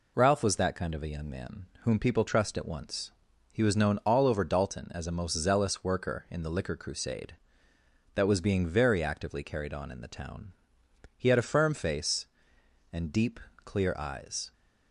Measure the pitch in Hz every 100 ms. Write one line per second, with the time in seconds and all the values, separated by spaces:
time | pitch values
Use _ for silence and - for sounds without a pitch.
0 | _ - 127 147 110 - 92 - 85 78
1 | 78 73 76 65 62 - 92 - 117 107
2 | 127 113 107 113 104 - - 76 - -
3 | - _ _ _ _ - 107 101 104 104
4 | 104 123 139 101 82 90 98 - - 85
5 | 82 85 85 82 82 101 98 - 92 92
6 | - 57 - 87 80 85 98 82 - 69
7 | - 58 50 - _ _ _ _ _ _
8 | _ - 98 101 98 95 85 92 127 98
9 | 76 76 76 73 71 78 73 73 69 64
10 | 60 - - - 95 - _ _ _ _
11 | - _ 123 120 - 147 156 147 82 73
12 | - - - _ _ _ _ _ _ 85
13 | 82 110 117 - - - - 104 92 -
14 | 73 67 - - - _ _ _ _